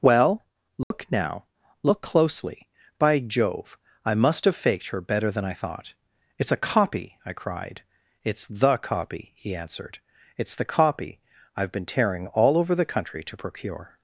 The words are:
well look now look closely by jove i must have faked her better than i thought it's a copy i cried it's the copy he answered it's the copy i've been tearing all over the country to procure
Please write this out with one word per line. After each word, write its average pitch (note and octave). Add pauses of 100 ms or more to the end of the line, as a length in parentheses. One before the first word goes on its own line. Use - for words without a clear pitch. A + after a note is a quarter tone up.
well C#3 (360)
look -
now F#2 (380)
look F#3+
closely - (300)
by D3+
jove G#2+ (260)
i A2
must B2
have F#3+
faked G2+
her F#2+
better G#2
than G2+
i F#2
thought - (460)
it's -
a B2
copy A2
i F#2
cried F#2 (420)
it's -
the A#2+
copy -
he G2
answered E2 (400)
it's -
the -
copy - (340)
i've G2
been F#2+
tearing F#2+
all B2
over F3
the E3+
country D#2+
to -
procure F2+